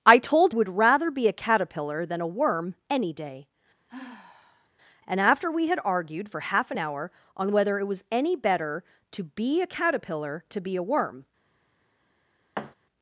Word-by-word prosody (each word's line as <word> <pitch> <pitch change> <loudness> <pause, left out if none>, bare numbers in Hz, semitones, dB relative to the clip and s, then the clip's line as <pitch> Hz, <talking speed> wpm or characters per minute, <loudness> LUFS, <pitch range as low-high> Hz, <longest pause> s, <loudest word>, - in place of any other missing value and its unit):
I 225 +2 +13
told 310 +7 +4
would 225 -6 +1
rather 235 - +5
be 265 -6 -1
a 215 - +4
caterpillar 170 -8 -1
than 170 0 -6
a 170 - -3
worm 180 - -1 0.2
any 230 - -1
day; 145 -2 -13 1.6
and 185 +1 -3
after 275 - +4
we 325 0 0
had 365 +2 0
argued 180 0 -3
for - - -8
half 200 +5 0
an - - -5
hour 150 +2 -5 0.2
on 190 +1 -2
whether 205 -1 +2
it 200 - -3
was 200 -1 -6
any 300 +11 0
better 175 - -1 0.3
to 200 - -7
be 240 - -2
a - - -2
caterpillar 165 - -3
to 205 -3 -7
be 190 0 -5
a 180 - -3
worm. 175 - -2
200 Hz, 160 wpm, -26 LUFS, 170-255 Hz, 1.6 s, I